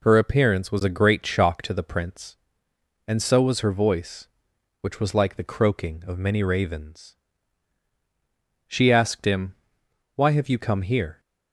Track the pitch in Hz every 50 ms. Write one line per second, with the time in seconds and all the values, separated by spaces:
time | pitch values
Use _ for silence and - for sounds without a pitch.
0 | _ 110 110 113 110 - - 143 139 117 98 95 92 - - 101 98 95 87 -
1 | 104 107 110 104 - - - - 95 87 85 - - - 95 90 85 - - 90
2 | 85 87 - - - - - _ _ _ _ _ _ _ _ _ _ _ _ _
3 | _ - 110 113 - - 127 127 127 131 127 - - 107 95 95 104 107 95 85
4 | - - - - - _ _ _ _ _ _ _ _ _ _ _ - 90 - -
5 | 110 98 - 107 101 98 - - 87 - - - 117 104 98 - - 82 80 82
6 | 87 92 87 90 92 98 104 107 101 92 90 95 98 82 80 78 76 76 76 -
7 | - - _ _ _ _ _ _ _ _ _ _ _ _ _ _ _ _ _ _
8 | _ _ _ _ _ _ _ _ _ _ _ _ _ _ - - 127 120 120 117
9 | 117 - - _ - 104 98 95 95 95 - _ _ _ _ _ _ _ _ _
10 | _ _ _ - 139 151 151 147 139 - 127 117 - - 107 98 95 92 120 107
11 | 92 78 - _ _ _ _ _ _ _